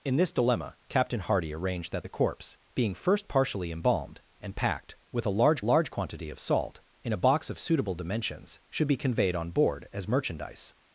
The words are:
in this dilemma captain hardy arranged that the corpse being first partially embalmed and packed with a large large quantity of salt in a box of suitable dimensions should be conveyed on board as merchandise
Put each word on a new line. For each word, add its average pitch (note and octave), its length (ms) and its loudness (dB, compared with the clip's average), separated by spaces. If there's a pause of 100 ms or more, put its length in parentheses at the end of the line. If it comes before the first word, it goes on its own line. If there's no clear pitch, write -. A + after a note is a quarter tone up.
in B2+ 120 0
this E3 160 4
dilemma A#2 460 2 (120)
captain B2 300 2
hardy F2 340 2
arranged F2 380 -4
that F2+ 140 -4
the F#2+ 60 -12
corpse - 500 -2 (160)
being A2 200 0
first G3+ 340 0
partially G2 440 0
embalmed E2 480 -2 (200)
and G2+ 160 -10
packed F#2+ 400 -2 (160)
with A#2+ 140 -2
a G#2+ 40 2
large A#2+ 320 4
large C3+ 300 2
quantity E2 400 -6
of C#2+ 100 -10
salt F2+ 420 -2 (220)
in A2+ 100 -2
a F#2+ 40 -2
box C3 320 2
of F#2+ 100 -6
suitable G#2+ 360 0
dimensions F2 640 -6 (100)
should D3 180 -2
be C3+ 100 2
conveyed G#2+ 380 2
on E2+ 160 -2
board F2 400 2
as F#2 160 -4
merchandise F2 680 -2 (180)